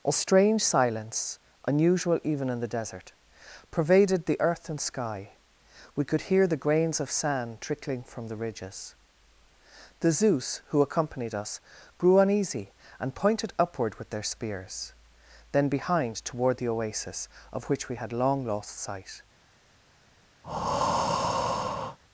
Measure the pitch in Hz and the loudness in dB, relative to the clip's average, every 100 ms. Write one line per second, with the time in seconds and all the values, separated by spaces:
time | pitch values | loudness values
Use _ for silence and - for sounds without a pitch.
0 | - - - 190 208 220 - 151 123 110 | 2 2 6 6 6 4 4 4 2 0
1 | 110 - - - _ _ - 143 165 180 | -6 -6 -6 -10 _ _ 0 4 4 4
2 | 175 165 - 147 131 120 117 117 107 92 | 2 0 0 -2 -2 -4 -4 -4 -6 -12
3 | - _ _ _ - - - - 156 190 | -16 _ _ _ -20 -20 -6 -2 6 6
4 | 196 190 160 147 156 170 - 147 - - | 6 2 0 2 2 0 -6 -6 -6 -6
5 | 117 101 101 - _ _ _ - - - | -6 -8 -10 -18 _ _ _ -20 -8 -4
6 | 143 156 - 190 190 151 147 156 165 151 | 0 -2 2 4 4 2 2 2 2 -2
7 | 135 - 151 135 117 113 - 151 - 127 | -4 -2 -2 -2 -4 -10 -8 -6 -4 -6
8 | 117 - 113 110 113 104 95 - - - | -6 -10 -8 -6 -6 -6 -12 -12 -16 -18
9 | _ _ _ _ _ _ _ - - _ | _ _ _ _ _ _ _ -20 -20 _
10 | 165 156 214 143 - - - 147 143 - | 0 4 4 4 0 -8 -2 2 2 2
11 | 156 139 117 104 104 - - - - _ | -2 -4 -6 -6 -6 -10 -14 -20 -20 _
12 | 175 190 196 208 190 113 98 _ - - | 6 6 6 2 0 -6 -10 _ -20 -8
13 | 131 - 202 220 208 - 170 - 113 - | -8 0 0 0 -2 0 0 0 -2 -2
14 | 113 107 104 - 113 95 92 - - - | -8 -6 -6 -6 -6 -6 -8 -12 -12 -16
15 | _ _ - - - 143 143 135 - 175 | _ _ -20 -20 -2 0 2 0 0 0
16 | 123 107 - 120 127 123 120 113 110 - | 0 -6 -10 0 0 0 -2 -2 -2 -4
17 | - - - - - 117 - 139 - 117 | -8 -10 -12 -16 -10 -10 -4 -4 -4 -8
18 | 110 117 131 139 120 104 - - - 98 | -6 0 0 0 -2 -4 -6 -12 -10 -10
19 | 92 - - _ _ _ _ _ _ _ | -12 -20 -20 _ _ _ _ _ _ _
20 | _ _ _ _ - - - - - - | _ _ _ _ -10 -6 -2 0 0 0
21 | - - - - - - - - - - | 0 0 0 0 -2 -2 -4 -6 -10 -12
22 | _ | _